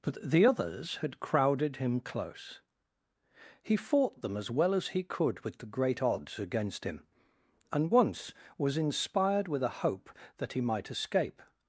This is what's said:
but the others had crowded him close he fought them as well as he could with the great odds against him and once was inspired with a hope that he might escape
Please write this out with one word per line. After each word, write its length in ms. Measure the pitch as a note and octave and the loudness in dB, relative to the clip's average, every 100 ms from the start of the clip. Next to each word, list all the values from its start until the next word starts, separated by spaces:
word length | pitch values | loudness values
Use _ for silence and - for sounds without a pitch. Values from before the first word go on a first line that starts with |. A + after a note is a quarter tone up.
but 160 | - - | -4 -6
the 220 | C#3 D#3+ | 2 6
others 520 | A3+ B3 E2+ F#2 E3 - | 6 4 -2 -4 -8 -6
had 240 | D3 - | -6 -6
crowded 560 | - D3 C3+ C3+ D3 C3 | 0 4 4 2 -2 -2
him 240 | C3 B2 | 0 0
close 600 | - - E2+ - - - _ _ _ _ _ _ _ _ - - | -2 -6 -8 -10 -18 -18 _ _ _ _ _ _ _ _ -20 -20
he 140 | - G#3+ | -2 -2
fought 460 | - C#4+ C4 - | 2 2 2 -2
them 140 | G#2+ G2+ | -4 -4
as 140 | G#2 | -2
well 240 | A#2+ F3+ | 0 2
as 140 | F#3+ - | 2 0
he 160 | F#3 | -4
could 360 | F3+ - D3+ G2 | -4 0 0 0
with 180 | - - | -6 -8
the 80 | A2 | -8
great 360 | A#2 C3 B2+ | 0 0 2
odds 360 | B2+ G2 D2 - | 2 0 -4 -8
against 460 | F#2 A2+ G#2 - | -4 -2 -2 -4
him 220 | F#2 D#2 - _ _ _ _ _ _ | -6 -6 -14 _ _ _ _ _ _
and 180 | C#3+ D#3+ | -2 4
once 420 | A#3+ E3 F2 - - - - | 4 4 0 -12 -18 -20 -2
was 200 | C#3 C#3+ | -2 0
inspired 720 | D3+ - - G3 F#3+ G3+ F#3 | -2 -2 -2 0 2 0 -2
with 140 | C#3+ | -2
a 60 | B2+ | -2
hope 420 | - D#3+ F#2+ - - - - | 0 -2 -2 -12 -20 -20 -8
that 160 | A#2+ | -4
he 60 | C3 | -2
might 300 | A#2+ A2 - | 0 -2 -4
escape 520 | A2+ - F#3+ D3 - - _ | -8 -2 -2 -2 -8 -20 _